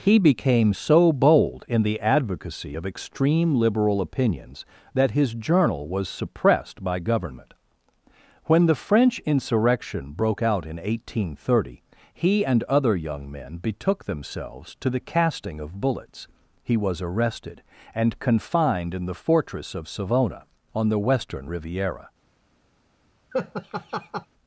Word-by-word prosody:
He 210 +2 +7
became 120 - +4
so 160 - +5
bold 145 +2 +4
in 115 -2 +2
the 105 0 -1
advocacy 105 - -1
of 80 - -7
extreme 145 - 0
liberal 105 -3 +2
opinions 85 - -3 0.3
that 135 +1 +2
his 140 -5 +2
journal 115 - +1
was 95 +2 -3
suppressed - - 0
by 90 -1 -2
government. 85 - -4 0.9
When 165 +2 +5
the 160 - +5
French 220 - +4
insurrection 120 - 0
broke 110 +7 -1
out 105 -8 0
in 80 +1 -9
eighteen 105 -2 -4
thirty, - - 0 0.3
he 205 +4 +2
and 120 -3 +3
other 135 -6 +3
young 75 -5 -7
men 70 +3 -11
betook 110 - -2
themselves 75 -2 -9
to 130 - 0
the 130 - -1
casting 150 - -1
of 80 +6 -10
bullets. 135 -2 -4 0.4
He 120 - +1
was 95 -4 -2
arrested, 110 +7 -3 0.3
and 115 0 0
confined 115 - +1
in 90 -1 -5
the 90 -1 -6
fortress 160 - 0
of 80 - -8
Savona, 115 +4 -1 0.3
on 110 0 +1
the 110 -1 +1
western 110 - -1
Riviera. 85 +2 -5
110 Hz, 130 wpm, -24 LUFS, 90-135 Hz, 0.9 s, He